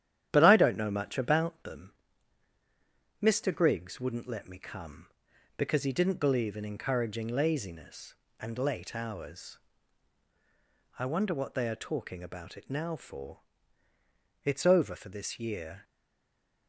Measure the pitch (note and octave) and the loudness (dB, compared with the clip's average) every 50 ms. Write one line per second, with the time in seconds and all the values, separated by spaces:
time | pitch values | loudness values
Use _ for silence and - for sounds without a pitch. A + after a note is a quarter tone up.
0 | _ _ _ _ _ _ - D3 D3+ F3+ G#3+ G3+ E3 B2+ G2+ G2 G#2+ G#2+ G2+ G2+ | _ _ _ _ _ _ 6 8 10 10 10 10 8 4 4 0 0 0 0 0
1 | G2+ - - - B2 B2+ D3+ D#3+ E3 E3 - _ _ - D#2 C#2+ F2 G2 _ _ | -2 -2 -4 -4 2 2 2 2 2 0 -4 _ _ -12 -12 -12 -14 -18 _ _
2 | _ _ _ _ _ _ _ _ _ _ _ _ _ _ _ _ _ _ _ _ | _ _ _ _ _ _ _ _ _ _ _ _ _ _ _ _ _ _ _ _
3 | _ _ _ _ - A3 G#3 - - G3 D#3 - F3 D3+ A2 E2+ F2+ - - - | _ _ _ _ 2 2 2 4 -2 -2 2 4 4 4 4 2 -4 -12 -10 -6
4 | B2 B2+ A2+ A#2+ - B2 A#2 G#2 - - F#2 F2 - - - G2 E2+ D#2 D2 D2+ | -4 -4 -4 -4 -6 -6 -8 -8 -8 -12 -14 -14 -12 -10 -10 -10 -10 -10 -12 -16
5 | E2+ - _ _ _ _ _ _ _ _ _ - C#3+ - - C#3 - C3+ C3 F3 | -18 -20 _ _ _ _ _ _ _ _ _ -4 -2 0 0 0 0 0 0 2
6 | F3+ F#3 F#3+ - - C#3+ C3 B2 A#2 G#2+ F#2+ G#2+ G#2 G#2 G#2 G2+ - C#3 C3 B2 | 2 2 2 2 2 2 4 4 2 0 -2 -4 -6 -6 -6 -6 -2 0 0 0
7 | A#2+ A2 G2+ A2+ A2 A2+ A#2+ C3+ D3+ E3 D#3+ C3+ G#2 F#2+ E2+ E2 D2+ - - - | 0 -2 -4 -4 -4 -2 0 0 2 2 0 -2 -4 -8 -10 -12 -14 -16 -16 -16
8 | - - - _ _ _ _ _ - A2+ A#2 A#2 C3 D3 B2 F2 F#2 - - A#2 | -16 -18 -20 _ _ _ _ _ -8 -6 -4 -2 -2 -2 -2 -4 -8 -8 -6 -6
9 | A#2 A2+ G#2+ F2 D#2 D2 E2 - - - - _ _ _ _ _ _ _ _ _ | -6 -4 -6 -6 -8 -10 -12 -14 -16 -18 -20 _ _ _ _ _ _ _ _ _
10 | _ _ _ _ _ _ _ _ _ _ _ _ _ _ _ _ _ _ _ - | _ _ _ _ _ _ _ _ _ _ _ _ _ _ _ _ _ _ _ -6
11 | B2+ C3 D3 F#3 G#3+ G3 E3 C3+ C3+ A#2+ - C3+ A#2+ A2+ A2+ - - - D#3+ B2+ | -4 -2 0 0 0 0 0 -2 -2 -2 -2 -2 0 0 -2 -4 -4 -4 -4 -4
12 | - - G2 F2 F2+ F2 F#2 F2+ E2+ F2 - G2+ - - C3 D3 D#3+ E3+ E3 - | -4 -6 -10 -10 -8 -10 -10 -10 -10 -12 -14 -16 -10 -6 -6 -4 -2 -4 -6 -6
13 | - - - C#2+ C2+ C#2+ D2 - _ _ _ _ _ _ _ _ _ _ _ _ | -8 -12 -10 -10 -10 -10 -12 -16 _ _ _ _ _ _ _ _ _ _ _ _
14 | _ _ _ _ _ _ _ _ _ C#3+ C3+ - - F3+ F#3 F3+ C3 - F#2 - | _ _ _ _ _ _ _ _ _ -2 -2 2 6 6 8 8 6 2 -4 -12
15 | - G2 F#2+ G#2 G2 - - - A#2 A2+ G#2+ F#2 D#2+ D#2+ F#2 G2+ - _ _ _ | -12 -10 -10 -8 -8 -8 -8 -6 -4 -4 -4 -4 -6 -10 -12 -14 -18 _ _ _
16 | _ _ _ _ _ _ _ _ _ _ _ _ _ | _ _ _ _ _ _ _ _ _ _ _ _ _